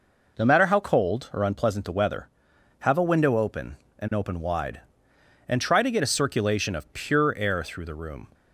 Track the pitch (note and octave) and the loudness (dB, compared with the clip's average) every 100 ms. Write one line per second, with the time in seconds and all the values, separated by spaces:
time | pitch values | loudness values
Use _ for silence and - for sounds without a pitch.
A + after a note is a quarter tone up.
0 | _ _ _ - A#2 D#3 F#3 G3+ - C#3 | _ _ _ 0 4 6 6 2 4 2
1 | F2+ A2+ - - G2+ G2+ A#2 G2 F#2+ F2 | 2 -2 -4 -2 -2 2 0 0 -4 0
2 | G2+ A1+ - _ _ _ _ _ C3 D3 | 0 -2 -10 _ _ _ _ _ 0 2
3 | F3 E3 D3+ A2+ G#2+ - B1 D2 _ _ | 2 4 4 2 0 -4 -10 -14 _ _
4 | G#2 G#2+ G2 F2 E2 E2+ C#2 - _ _ | -4 -2 -2 -4 -2 -2 -4 -10 _ _
5 | _ _ _ _ - B2+ - F3 B3+ A3+ | _ _ _ _ -4 -4 2 2 2 0
6 | C#3 - C#3 - G#2 G#2+ - E2+ - - | 0 0 0 0 0 0 -2 -4 -8 -14
7 | - D3 D3+ - G#2 F2+ F2 - E2 D#2 | 0 2 2 0 -2 -2 -6 -10 -10 -10
8 | D#2+ C#2 - _ _ | -10 -12 -16 _ _